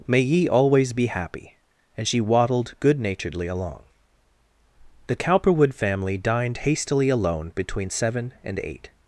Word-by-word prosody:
May 125 0 +5
ye 165 +6 +2
always 135 0 +4
be 120 0 +1
happy." 90 -7 -8 0.4
And 110 0 -5
she 120 +1 +2
waddled 120 +2 +2
good 145 0 +3
naturedly 95 -4 -5
along. 90 -3 -7 1.2
The - - -1
Cowperwood 175 -5 +3
family 95 -3 -2
dined 120 +4 -1
hastily 140 -2 0
alone 85 -10 -1
between 95 0 -5
seven 120 +4 -3
and 95 -2 -7
eight. - - -11
120 Hz, 140 wpm, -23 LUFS, 95-135 Hz, 1.2 s, May